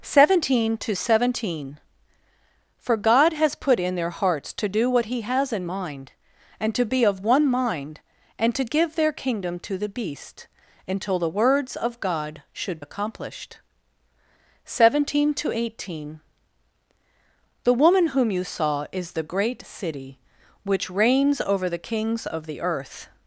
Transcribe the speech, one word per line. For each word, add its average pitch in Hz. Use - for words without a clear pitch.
Seventeen 262
to 214
seventeen 196
For 226
God 247
has 302
put 170
in 180
their 170
hearts 170
to -
do 214
what 240
he 233
has 254
in 180
mind, 170
and 220
to 247
be 254
of 196
one 277
mind, 180
and 233
to 269
give 311
their 311
kingdom 190
to 190
the 202
beast, -
until 190
the 170
words 254
of 233
God 156
should 165
accomplished. -
Seventeen 285
to -
eighteen 160
The 247
woman 339
whom 247
you 180
saw 147
is 180
the 160
great 202
city, 139
which 190
reigns 262
over 185
the 170
kings 226
of 156
the 147
earth." 156